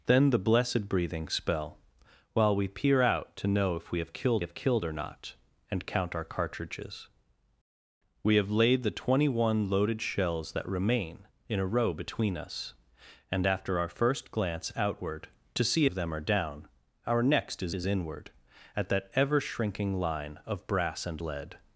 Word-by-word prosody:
Then 130 +3 +7
the 120 - +4
blessed 115 +1 +3
breathing 85 -4 -1
spell, 75 -2 -1 0.6
while 105 -2 +5
we 100 0 +1
peer 135 +6 +3
out 125 - +1
to - - -3
know 100 -3 +2
if 85 - -10
we 85 - 0
have 80 0 -6
killed 115 -7 +1
have 85 0 -5
killed 125 -7 +1
or 80 -2 -3
not, 75 0 -8 0.3
and - - -3
count - - -2
our - - -3
cartridges. - - -6 1.1
We 105 0 +5
have 105 0 +3
laid 120 +4 +5
the 105 - +1
twenty 135 - +3
one 110 -4 +2
loaded 105 +3 +2
shells 85 -6 -1
that - - -4
remain 95 -1 -1 0.2
in 105 -4 -1
a 95 - 0
row 120 +4 +2
between 105 -6 -2
us, - - -7 0.6
and 95 0 +1
after 95 -1 +1
our 85 0 0
first 120 +9 0
glance 85 -7 -2
outward 80 0 -3 0.2
to - - +2
see 145 +7 +4
of 135 - +3
them 85 -3 -3
are 80 - -4
down, 80 -5 -1 0.4
our 120 0 +3
next 140 -6 +2
is 85 -1 -3
is 90 -1 -3
inward 90 -6 -3 0.5
at - - -2
that 95 0 0
ever 140 +2 +4
shrinking 100 -6 -2
line 75 -3 -3
of - - -6
brass - - -1
and 85 -1 -6
lead. 75 -3 -7
100 Hz, 175 wpm, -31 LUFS, 85-115 Hz, 1.1 s, Then